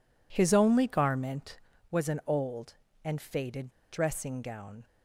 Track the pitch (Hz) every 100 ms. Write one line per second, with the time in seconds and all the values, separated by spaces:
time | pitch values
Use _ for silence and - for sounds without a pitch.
0 | _ _ _ - 180 202 214 240 254 -
1 | 139 131 131 139 - - _ _ _ 170
2 | 151 147 - 147 131 120 120 _ _ _
3 | 156 151 - 147 131 135 127 _ _ -
4 | 160 - 139 127 120 110 101 107 113 _